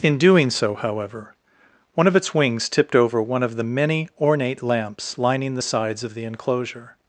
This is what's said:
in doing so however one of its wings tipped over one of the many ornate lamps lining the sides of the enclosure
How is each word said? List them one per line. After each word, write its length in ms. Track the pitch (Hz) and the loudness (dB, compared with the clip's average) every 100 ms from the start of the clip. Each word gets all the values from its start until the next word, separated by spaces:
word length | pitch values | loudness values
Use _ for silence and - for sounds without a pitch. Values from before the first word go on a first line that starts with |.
in 140 | 160 143 | 2 4
doing 320 | 175 185 131 | 6 6 4
so 240 | - 110 | 0 -2
however 640 | 101 113 107 101 110 107 _ _ _ _ _ _ | -2 -4 -4 -8 -12 -18 _ _ _ _ _ _
one 140 | - 180 | 2 4
of 80 | |
its 180 | 185 - | 4 0
wings 360 | 156 135 117 - | 0 0 0 -2
tipped 260 | - 147 | 0 2
over 260 | 131 117 117 | 4 4 0
one 220 | 110 127 | -2 -2
of 120 | 123 | -2
the 80 | 113 | -4
many 460 | 117 127 151 160 160 _ | -4 -2 -2 -2 -6 _
ornate 440 | 147 151 127 135 | 0 2 -2 -4
lamps 560 | 120 117 107 107 - - | -2 -2 -2 -10 -12 -2
lining 340 | 123 135 135 | 0 0 -4
the 100 | 127 | -6
sides 420 | - 117 110 110 | -4 -2 -2 -6
of 100 | 117 | -10
the 100 | 110 | -10
enclosure 720 | 113 113 - 123 120 120 120 _ | -12 -8 -4 -4 -4 -12 -20 _